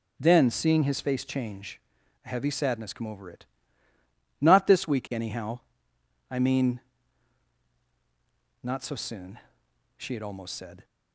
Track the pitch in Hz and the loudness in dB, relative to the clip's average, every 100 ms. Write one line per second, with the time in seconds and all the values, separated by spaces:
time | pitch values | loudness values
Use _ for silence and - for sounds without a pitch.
0 | _ _ 139 175 127 - 160 160 143 139 | _ _ 6 8 6 2 2 2 2 0
1 | 147 135 - 143 113 98 101 - _ _ | -2 -4 -4 -6 -6 -8 -14 -16 _ _
2 | _ _ - 123 139 - 139 113 110 - | _ _ -8 -4 -4 -2 -2 -2 -6 -8
3 | 113 101 92 85 - _ _ _ _ _ | -8 -8 -14 -16 -20 _ _ _ _ _
4 | _ _ _ _ 151 196 202 185 - 139 | _ _ _ _ 6 6 6 4 4 -2
5 | - 117 113 113 107 120 _ _ _ _ | -2 -4 -4 -4 -6 -8 _ _ _ _
6 | _ _ _ 127 127 131 127 120 _ _ | _ _ _ 0 2 4 2 -2 _ _
7 | _ _ _ _ _ _ _ _ _ _ | _ _ _ _ _ _ _ _ _ _
8 | _ _ _ _ _ _ 123 131 - 135 | _ _ _ _ _ _ -8 -6 -6 -10
9 | - 107 92 107 - _ _ _ _ _ | -8 -12 -12 -18 -20 _ _ _ _ _
10 | - 117 104 98 92 - 90 90 - _ | -10 -8 -8 -10 -12 -12 -14 -18 -20 _
11 | _ | _